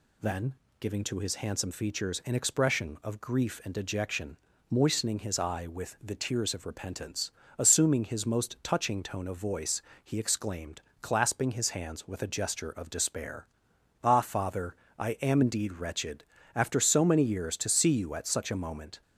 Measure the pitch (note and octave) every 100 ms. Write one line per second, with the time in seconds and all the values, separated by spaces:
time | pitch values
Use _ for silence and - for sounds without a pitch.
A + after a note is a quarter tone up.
0 | _ _ A2 F#2+ B2 C3 _ _ G#2+ G2+
1 | G2+ F#2+ F#2 - A2 G2 F#2 - G#2+ -
2 | F#2+ F2+ - A#2+ - - C3 - E2 D2+
3 | A2 G#2+ - B2+ A#2 - G2+ F#2+ F#2+ G#2
4 | G#2 - D2+ D2 _ _ _ A#2 D3 -
5 | A#2 G#2 G#2+ F#2+ F2 E2+ E2+ E2+ F2+ -
6 | G#2+ G2 - A#2+ G#2 F#2+ F2+ - F#2+ F#2
7 | - - - _ - - A#2+ - D#3+ C3+
8 | G#2 A2+ A2 A#2 - - - - - G2+
9 | F2+ F#2+ F#2 F2+ G2+ F2+ D#2 - - -
10 | - G#2+ A2 - A#2 F2 D#2 D#2+ _ _
11 | - A2 A#2+ - C3 A#2+ A2+ F#2 E2 D#2+
12 | - F#2 G2+ - F#2+ - D#2+ - D#2 E2+
13 | - E2 D2 D2+ - _ _ _ _ _
14 | A#2 B2 - G#2 F#2+ F#2+ F2 - _ -
15 | A2 A2+ C3+ C#3 B2 A2 G#2 F2 E2+ -
16 | E2 C#2+ - - - A#2 A#2+ C3+ - D3+
17 | E3+ D#3 B2+ G2 E2 - - - F3 B2+
18 | F2 D#2+ - G#2+ - G2 E2 D#2 D#2 -
19 | _